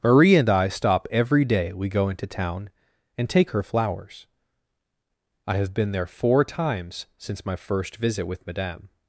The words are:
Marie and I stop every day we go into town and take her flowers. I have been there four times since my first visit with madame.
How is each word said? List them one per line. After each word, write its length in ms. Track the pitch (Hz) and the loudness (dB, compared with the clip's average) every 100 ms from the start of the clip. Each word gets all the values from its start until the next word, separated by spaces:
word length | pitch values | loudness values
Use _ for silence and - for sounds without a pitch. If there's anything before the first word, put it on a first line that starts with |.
Marie 320 | 117 131 180 | 6 6 8
and 140 | 180 110 | 6 6
I 180 | 95 98 | 2 0
stop 400 | - 107 92 - | 0 0 0 0
every 340 | 113 120 147 | -2 2 2
day 280 | 131 104 87 | 2 0 -2
we 160 | 92 98 | -4 -4
go 200 | 101 98 | 0 -2
into 180 | 95 - | -4 -8
town 440 | - 90 87 104 _ _ _ _ - | -6 -6 -6 -12 _ _ _ _ -8
and 100 | 123 | 0
take 220 | 185 185 | 2 2
her 120 | 107 | -2
flowers. 640 | - 117 110 92 104 - - _ _ _ _ _ _ _ _ _ _ _ - | -2 -2 -2 -6 -14 -20 -20 _ _ _ _ _ _ _ _ _ _ _ -4
I 100 | 98 | -2
have 180 | 98 | -2
been 180 | 95 104 | -2 -2
there 140 | 98 90 | -2 -6
four 380 | - 120 131 | -2 2 2
times 640 | 143 - 160 104 85 - - _ | 2 -2 -4 -4 -8 -14 -18 _
since 260 | - 98 | -10 -8
my 120 | 98 92 | -6 -8
first 400 | - 98 90 - | -2 -4 -4 -4
visit 300 | 117 104 87 | -4 -2 -6
with 200 | 90 - | -8 -8
madame. 440 | 87 92 82 101 _ | -6 -8 -8 -18 _